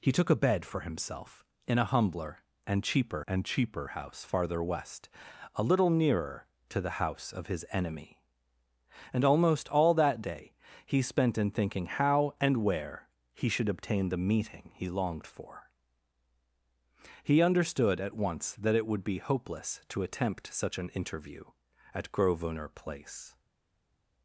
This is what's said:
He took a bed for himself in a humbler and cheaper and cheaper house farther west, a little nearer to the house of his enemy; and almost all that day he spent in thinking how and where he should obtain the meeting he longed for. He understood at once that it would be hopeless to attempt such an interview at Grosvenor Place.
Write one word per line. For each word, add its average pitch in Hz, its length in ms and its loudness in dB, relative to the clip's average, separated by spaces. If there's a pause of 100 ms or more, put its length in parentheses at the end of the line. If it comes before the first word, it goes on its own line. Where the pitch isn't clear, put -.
He 135 100 2
took 170 200 2
a 151 40 8
bed 107 300 2
for - 160 -6
himself - 640 -10 (220)
in 120 100 2
a 120 80 2
humbler 87 540 0 (260)
and 98 180 2
cheaper 117 420 0
and 92 200 0
cheaper 85 440 -2
house - 360 -12
farther 85 380 0
west, - 480 -6 (460)
a 107 60 0
little 180 280 4
nearer 143 560 2 (240)
to 98 100 -2
the 90 160 -6
house - 380 -4
of 90 140 -8
his 90 220 -6
enemy; 82 520 -6 (920)
and 127 140 2
almost 156 420 4
all 160 240 6
that 143 300 4
day - 320 -8 (320)
he 135 160 2
spent 127 340 2
in 101 140 2
thinking 98 340 0
how 143 540 0
and 139 200 2
where 80 500 -2 (240)
he - 160 -2
should 107 200 0
obtain 95 400 -2
the 90 200 0
meeting - 460 -2
he 92 140 -6
longed 87 380 -4
for. - 460 -18 (1500)
He 151 180 6
understood 160 560 4
at 98 160 -4
once 92 380 -2
that 110 240 2
it 110 100 2
would 104 160 0
be 95 160 -2
hopeless - 720 -4
to 95 140 -4
attempt - 500 -4
such - 260 -4
an 87 120 -6
interview 76 520 -8 (500)
at - 200 -8
Grosvenor 82 560 0
Place. - 680 -14 (920)